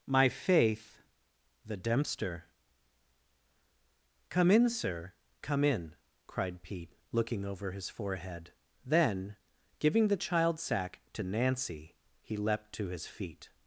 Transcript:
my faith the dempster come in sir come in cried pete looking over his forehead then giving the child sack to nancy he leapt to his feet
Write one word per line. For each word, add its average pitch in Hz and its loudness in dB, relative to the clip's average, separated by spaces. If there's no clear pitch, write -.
my 135 4
faith 123 2
the 107 -6
dempster 92 -2
come 180 4
in 233 6
sir 87 -4
come 143 0
in 90 0
cried 92 -6
pete 87 -8
looking 113 -2
over 98 -6
his 95 -8
forehead 92 -6
then 110 0
giving 202 4
the 196 2
child 165 0
sack 95 -4
to 101 -4
nancy 95 -2
he - -6
leapt 107 -2
to 101 -4
his 87 -6
feet - -10